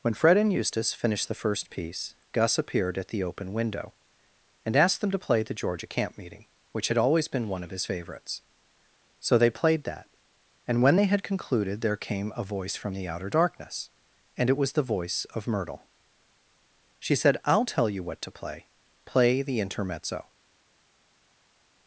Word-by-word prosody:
When 115 -2 0
Fred 165 - +7
and 210 +1 +5
Eustace 115 - +1
finished 110 -3 0
the 110 - -4
first 105 -2 -2
Piece, 85 -2 -7 0.2
Gus - - +3
appeared 90 0 -1
at 95 - -5
the 105 - -3
open 95 +1 -6
Window, 110 -2 -3 0.7
and 110 - -1
asked 165 +7 +6
them 205 -2 0
to 195 - 0
play 120 -10 +2
"The - - -6
Georgia - - -4
Camp - - -3
Meeting," - - -15 0.2
which - - -1
had - - 0
always 155 +4 +4
been 120 -8 -3
one 95 -2 -4
of 90 - -11
his 95 +1 -3
Favorites. 90 -3 -6 0.8
So - - +4
they 120 0 +6
played 160 +6 +2
that, - - -8 0.6
and 120 0 +3
when 140 +8 +7
they 205 +1 +6
had 200 0 +2
Concluded 115 - -2
there 110 -2 +1
came 100 0 -4
a 120 - -3
Voice 95 -1 -4
from 105 - -6
the 95 -1 -6
Outer 90 +4 -6
Darkness, 165 +1 0 0.5
and 125 0 +2
it 135 - +3
was 140 -1 +1
the 150 - +2
Voice 95 -8 -1
of - - -6
Myrtle. - - -4 1.1
She - - +1
said: - - +5
"I'll - - +5
tell 115 - +1
you 100 -3 -5
what 85 - -8
to - - -6
Play; - - -10 0.4
play 125 +1 +4
the 130 -5 -1
Intermezzo." 95 -4 -5
110 Hz, 180 wpm, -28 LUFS, 95-140 Hz, 1.1 s, Fred